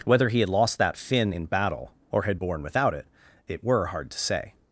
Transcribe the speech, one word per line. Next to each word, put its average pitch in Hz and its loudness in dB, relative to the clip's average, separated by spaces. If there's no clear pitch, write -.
Whether 120 4
he 117 2
had 101 2
lost 104 2
that 92 2
fin 117 0
in 85 -4
battle, 87 -2
or 104 2
had 98 -2
born 85 -4
without 110 0
it, - -10
it 90 -10
were 113 2
hard 76 -8
to - -12
say. - -4